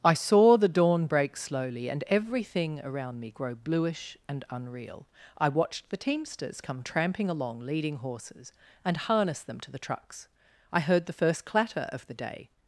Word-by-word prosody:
I 165 0 +8
saw 220 +8 +9
the 210 -3 +6
dawn 170 -1 +4
break 145 -2 +1
slowly 130 -3 -5
and 140 +4 -4
everything 200 - 0
around 135 -3 -7
me 115 -1 -10
grow 125 +3 -6
bluish 165 +6 -3
and 140 -2 -7
unreal. 125 -2 -11 0.3
I 150 - +3
watched 160 +3 -1
the 200 - -4
teamsters 295 +4 -4
come 130 -2 -8
tramping 180 - -1
along 130 -8 -4
leading 150 +4 -3
horses, 125 0 -11 0.3
and 180 -2 0
harness 205 -5 +1
them - - -11
to - - -13
the - - -11
trucks. - - -9 0.4
I 175 - +3
heard 175 +1 +3
the 175 - -7
first 165 -1 +1
clatter 220 0 0
of - - -10
the - - -12
day. - - -10
160 Hz, 175 wpm, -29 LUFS, 130-180 Hz, 0.4 s, saw